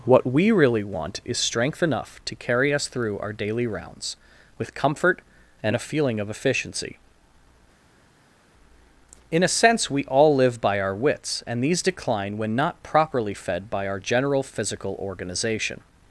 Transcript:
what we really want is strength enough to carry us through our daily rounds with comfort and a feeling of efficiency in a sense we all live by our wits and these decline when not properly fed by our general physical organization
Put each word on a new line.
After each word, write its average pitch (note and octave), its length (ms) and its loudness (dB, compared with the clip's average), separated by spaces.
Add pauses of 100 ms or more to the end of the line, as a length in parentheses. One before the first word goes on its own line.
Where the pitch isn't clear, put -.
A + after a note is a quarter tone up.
what B2 280 6
we F3+ 200 4
really B2+ 320 4
want F#2 400 -8
is - 140 -6
strength - 460 -2
enough C#3 420 -4
to - 100 -10
carry B2+ 380 0
us C#3+ 140 -2
through A2 320 -4
our G#2 140 -6
daily A2 340 -2
rounds F2 500 -10 (400)
with - 160 -6
comfort D#3 480 0 (400)
and - 140 0
a - 100 -4
feeling C#3 340 -2
of G2+ 100 -6
efficiency - 680 -4 (2250)
in E3 140 2
a F3 60 2
sense - 420 4
we C#3 140 0
all C#3+ 320 6
live B2 240 4
by G2+ 180 2
our G2 160 0
wits - 500 -2
and A#2+ 160 -4
these E3+ 220 0
decline G#2 540 -2
when A2 180 -2
not D3 300 -2
properly B2+ 500 2
fed F#2+ 340 -4
by G2 180 -2
our G2 120 -4
general C3+ 440 0
physical G2+ 560 -6
organization G2 840 -4 (300)